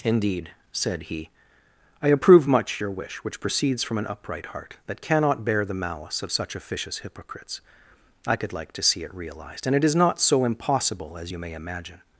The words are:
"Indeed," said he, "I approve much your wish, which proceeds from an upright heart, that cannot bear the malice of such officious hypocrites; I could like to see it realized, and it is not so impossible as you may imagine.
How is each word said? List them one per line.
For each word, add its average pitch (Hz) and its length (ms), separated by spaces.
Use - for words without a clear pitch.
"Indeed," 101 480
said 85 320
he, 80 260
"I 147 60
approve 147 400
much 127 340
your 104 100
wish, 92 340
which 104 160
proceeds 127 440
from 110 140
an 107 80
upright 101 420
heart, - 280
that - 160
cannot 151 420
bear 107 220
the 95 80
malice 87 480
of 95 100
such - 240
officious - 440
hypocrites; - 640
I 117 100
could 107 160
like 82 220
to 95 80
see - 200
it 76 120
realized, 78 520
and 131 80
it 143 100
is 156 120
not 175 240
so 135 240
impossible 110 760
as 85 140
you 90 80
may 85 160
imagine. 87 480